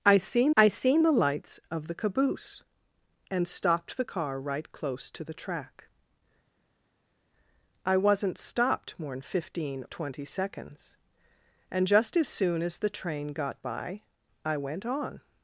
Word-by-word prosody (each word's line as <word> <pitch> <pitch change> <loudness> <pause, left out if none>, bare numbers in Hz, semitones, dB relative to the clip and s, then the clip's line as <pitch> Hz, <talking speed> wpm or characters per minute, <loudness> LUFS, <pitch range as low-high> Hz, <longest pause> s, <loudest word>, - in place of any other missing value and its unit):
I 200 0 +10
seen 245 +10 +3
I 215 0 +10
seen 265 +9 +4
the 325 - +6
lights 145 - +1
of 160 -1 -5
the 170 - -3
caboose 220 +8 -1 0.7
and 180 -2 +1
stopped 170 -1 +1
the 255 - 0
car 145 - -4
right 140 +3 -4
close 135 -5 -5
to - - -9
the - - -8
track. - - -8 2.0
I 190 0 +5
wasn't 200 -1 +3
stopped 245 +2 0
more'n 135 -5 -6
fifteen 145 -5 -4
twenty 145 -3 -7
seconds, 190 +4 -7 0.7
and 185 0 +2
just 210 - +5
as 325 -6 +4
soon 175 -4 +1
as 175 0 -2
the 210 -1 0
train 150 -7 -5
got 140 -2 -4
by, 200 +4 -6 0.4
I 155 -1 0
went 150 +9 -5
on." 270 +4 -3
180 Hz, 145 wpm, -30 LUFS, 150-210 Hz, 2.0 s, I